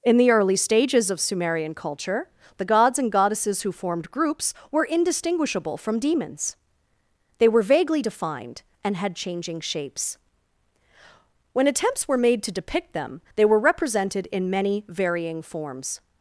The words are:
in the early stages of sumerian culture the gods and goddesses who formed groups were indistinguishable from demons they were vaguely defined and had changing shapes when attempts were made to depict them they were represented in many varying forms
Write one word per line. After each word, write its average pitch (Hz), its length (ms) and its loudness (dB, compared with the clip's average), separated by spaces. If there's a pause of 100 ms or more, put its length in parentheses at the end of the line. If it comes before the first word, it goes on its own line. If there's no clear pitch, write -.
in 240 140 4
the 247 140 6
early 196 240 4
stages 220 560 2
of 180 80 -4
sumerian 165 560 -2
culture 185 520 -6 (300)
the 190 80 -6
gods 226 320 4
and 254 140 0
goddesses 202 500 0
who 196 100 -2
formed 170 380 -6
groups - 440 -2 (180)
were 311 160 0
indistinguishable 330 880 -2
from 220 220 -4
demons 254 560 -4 (840)
they 233 100 6
were 226 140 4
vaguely 302 400 2
defined 151 640 -6 (200)
and 202 140 -2
had 185 180 -4
changing 175 460 -8
shapes - 580 -8 (1300)
when 262 160 2
attempts 440 400 0
were 262 100 0
made 240 260 2
to 202 80 -6
depict 190 420 -6
them 135 260 -8 (160)
they 214 100 6
were 214 140 6
represented 208 720 0
in 185 200 -2
many 202 360 -2
varying 170 540 -2
forms 147 580 -10 (220)